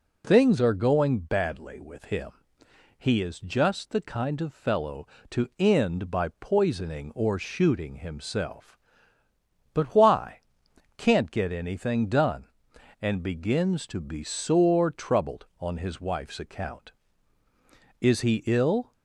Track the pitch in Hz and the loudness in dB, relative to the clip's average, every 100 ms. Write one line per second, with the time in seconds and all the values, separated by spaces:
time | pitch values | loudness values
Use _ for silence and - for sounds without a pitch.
0 | _ _ - 208 269 147 120 101 120 147 | _ _ 4 6 6 4 2 2 2 2
1 | 143 120 82 101 85 78 69 - - 71 | 2 0 -2 -2 -2 -6 -14 -16 -16 -18
2 | - 98 62 _ _ _ _ _ _ _ | -6 -6 -6 _ _ _ _ _ _ _
3 | 131 113 90 - 90 120 165 190 - 220 | 0 0 0 -8 -6 0 0 0 -6 -6
4 | - 117 127 147 160 _ - 101 76 69 | -4 -6 -4 -4 -6 _ -2 -2 -2 -10
5 | - - - - 120 - 196 185 98 87 | -14 -20 -6 -4 -4 0 2 4 2 -2
6 | 92 92 85 _ - 202 196 92 85 76 | -4 -2 -2 _ -2 2 2 -2 -6 -8
7 | 73 - 110 95 - - 180 113 76 71 | -10 -2 -2 -2 -6 0 2 2 -6 -10
8 | 87 73 - 110 80 - _ _ _ _ | -12 -12 -6 -4 -6 -10 _ _ _ _
9 | _ _ _ _ _ _ _ - 156 - | _ _ _ _ _ _ _ -4 2 6
10 | 220 160 - - _ _ _ _ _ - | 6 6 -2 -18 _ _ _ _ _ -2
11 | - 220 95 113 92 87 87 92 120 117 | 4 4 2 -2 -2 -2 -4 -4 -2 0
12 | 107 127 151 71 - _ _ - - _ | 2 2 2 -2 -12 _ _ -20 -20 _
13 | 104 98 90 82 92 143 185 175 - 95 | -4 -2 -4 -4 -2 0 0 -2 -4 -8
14 | 71 78 - - - 165 170 170 170 - | -6 -8 -8 -10 0 4 4 4 0 -4
15 | - 117 73 - - _ 87 85 92 80 | 0 0 0 -12 -18 _ -6 -4 -6 -6
16 | 92 85 71 - - - 80 - - _ | -6 -6 -6 -12 -12 -8 -10 -10 -20 _
17 | _ _ _ _ _ _ _ _ _ _ | _ _ _ _ _ _ _ _ _ _
18 | 123 120 120 110 - 120 135 220 247 _ | 2 2 0 0 0 0 2 0 -4 _